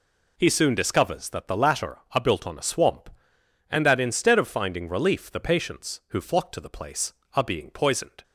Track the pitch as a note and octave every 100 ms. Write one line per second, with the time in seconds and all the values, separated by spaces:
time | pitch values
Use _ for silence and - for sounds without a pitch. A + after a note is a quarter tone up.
0 | _ _ _ _ E3+ - D3+ G#2 - -
1 | G2 D2 - F2+ - F#2+ C#3+ D3 D#2 -
2 | _ C#3 B2 G2+ - E2 - - D3+ -
3 | - - _ _ _ _ _ D3+ D3 B2+
4 | B2+ - A3+ A#3 - A#2 G2 F2 E2+ F2+
5 | F#3+ - - - - E3+ - C#2+ - -
6 | _ G#2 - F3 - - - - D2 -
7 | - _ _ - A#2+ E2 - - C#3+ B2+
8 | - - _